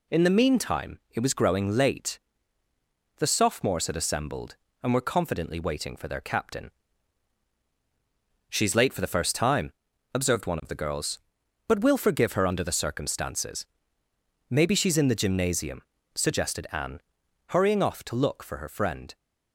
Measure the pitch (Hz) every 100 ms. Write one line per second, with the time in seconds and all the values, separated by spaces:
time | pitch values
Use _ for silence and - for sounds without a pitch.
0 | _ 160 175 196 262 254 - 73 - -
1 | _ - 131 - 104 92 101 110 135 85
2 | - - _ _ _ _ _ _ _ _
3 | _ _ 151 - 226 - - 85 - 78
4 | - 76 73 65 60 - _ _ 127 123
5 | - 180 170 90 80 82 85 76 69 62
6 | 71 69 - 110 - - - _ _ _
7 | _ _ _ _ _ _ _ _ _ _
8 | _ _ _ _ _ - 104 110 131 -
9 | 92 90 85 - 120 139 69 _ _ _
10 | _ 131 139 117 - 82 - 80 76 73
11 | - - _ _ _ _ - 214 254 285
12 | 214 143 113 104 92 90 85 - 76 -
13 | 73 - 69 - - - - _ _ _
14 | _ _ _ _ _ 127 170 202 190 156
15 | 143 113 101 95 90 85 73 64 _ _
16 | _ - - 123 80 - 80 80 67 67
17 | _ _ _ _ _ 170 196 208 147 -
18 | - 120 135 - - 69 73 - 98 65
19 | 64 - _ _ _